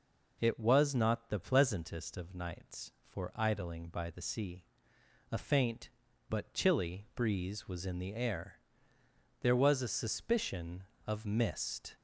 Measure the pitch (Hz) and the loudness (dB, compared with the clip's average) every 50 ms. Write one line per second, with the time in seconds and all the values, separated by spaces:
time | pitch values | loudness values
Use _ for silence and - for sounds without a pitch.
0 | _ _ _ _ _ _ _ _ 117 117 - - 107 110 127 143 151 143 139 123 | _ _ _ _ _ _ _ _ 0 0 0 2 4 6 6 6 6 4 4 4
1 | 113 113 117 - _ _ 107 95 - - 127 135 143 131 110 85 80 - - 82 | 4 4 2 2 _ _ -4 -4 -2 4 6 6 6 6 2 -2 -4 -4 -6 -8
2 | - - - 92 85 87 92 90 87 85 82 - - _ - - - - _ _ | -8 -6 -8 -8 -8 -6 -6 -6 -4 -6 -6 -8 -14 _ -14 -14 -14 -14 _ _
3 | _ - - 101 90 - - - 113 110 107 98 90 85 85 82 85 82 - 90 | _ -10 -6 -6 -6 -6 -2 0 0 2 2 0 -2 -6 -6 -6 -8 -6 -4 -4
4 | 85 85 - 92 - - - 120 104 90 87 92 _ _ _ _ _ _ _ _ | -4 -4 -6 -6 -8 -6 -4 -4 -4 -6 -6 -10 _ _ _ _ _ _ _ _
5 | _ _ _ _ _ _ - 113 - - 147 139 131 120 113 - - - _ _ | _ _ _ _ _ _ -6 -6 0 2 2 2 2 2 -2 -6 -12 -18 _ _
6 | _ _ _ _ _ _ 120 107 - _ _ - - 185 170 113 90 85 87 98 | _ _ _ _ _ _ -4 -4 -4 _ _ 0 2 2 4 4 0 -2 -4 -8
7 | 104 - _ - 120 110 101 92 87 92 104 104 - - 92 85 90 95 90 90 | -10 -12 _ 0 0 2 2 0 -2 -4 -6 -8 -6 -6 -6 -4 -4 -4 -4 -2
8 | 90 95 107 113 123 120 98 82 85 92 - _ _ _ _ _ _ _ _ _ | -4 -4 -4 -2 -2 -2 -2 -4 -6 -10 -16 _ _ _ _ _ _ _ _ _
9 | _ _ _ _ _ _ _ _ - 123 123 123 135 143 147 131 127 113 - - | _ _ _ _ _ _ _ _ 2 2 4 6 6 4 4 2 0 -2 -2 -2
10 | - 110 - - - - 233 226 - - - 87 82 82 87 92 95 - _ _ | -2 -2 -4 -4 -2 0 0 0 0 -2 -4 -4 -4 -4 -6 -8 -10 -14 _ _
11 | - - 110 104 110 107 104 117 120 92 - - - - - - - - - _ | -4 -4 -4 -2 -2 0 2 2 2 2 0 -4 -6 -6 -6 -8 -10 -14 -16 _